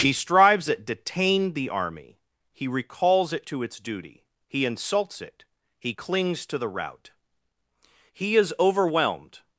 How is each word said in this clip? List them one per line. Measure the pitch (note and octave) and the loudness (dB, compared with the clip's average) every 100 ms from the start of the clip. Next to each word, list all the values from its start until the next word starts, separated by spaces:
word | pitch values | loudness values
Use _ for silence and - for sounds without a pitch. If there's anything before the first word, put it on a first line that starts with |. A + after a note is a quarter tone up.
He | C#3 | 0
strives | C3 - F#3 G3 G#3 D3+ | -2 2 6 6 6 0
at | B2+ | -4
detain | A2+ A#2 - F3+ F#3+ F#3+ F#3+ | -4 -8 -6 -2 0 2 0
the | D3+ C3 | -4 -4
army, | F#2+ F2 E2 B1+ _ _ _ _ | -4 -4 -6 -18 _ _ _ _
he | _ C3 | _ -4
recalls | B2+ - - F3+ F#3 E3+ | -4 -6 -2 2 2 2
it | E3 | -6
to | - C#3+ | -6 -6
its | A#2 - | -6 -8
duty, | A2+ G2+ D#2 - _ _ _ | -8 -8 -10 -20 _ _ _
he | C#3 | -2
insults | B2+ A#2 - G3+ G3 - | -2 -2 -2 -2 -2 -10
it, | E2 _ - _ _ _ | -16 _ -20 _ _ _
he | B2 | -8
clings | A2 - F#3+ F#3 E3+ - | -8 -4 -2 0 -4 -6
to | C#3 | -6
the | A#2 | -4
rout. | F#2 D#2 - - _ _ _ _ _ _ _ _ _ _ | -6 -8 -12 -20 _ _ _ _ _ _ _ _ _ _
He | - G3+ | -8 2
is | A3 F#3 E3 | 4 2 4
overwhelmed. | F#3 G3 F3 D#3+ C3 D#2+ D2+ - _ | 2 4 2 2 2 -2 -12 -20 _